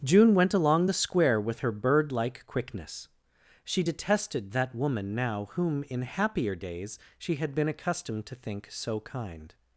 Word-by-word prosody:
June 205 - +9
went 185 0 +5
along 165 -1 +5
the 195 - +2
Square 135 -15 +4
with 115 +2 -4
her 120 - 0
bird 140 +8 +3
like 120 0 -3
quickness. - - -7 0.6
She 185 - 0
detested 170 - -1
that 130 -1 -1
woman 115 -6 -2
now 110 -4 -2
whom 165 -5 -1
in 125 -2 -4
happier 130 - -1
days 90 +4 -9 0.2
she 170 - -2
had 145 -1 -4
been 150 +1 +1
accustomed 145 -9 -4
to 130 - -11
think 105 -4 -9
so 110 -2 -4
kind. 95 - -10
130 Hz, 165 wpm, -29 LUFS, 110-165 Hz, 0.6 s, June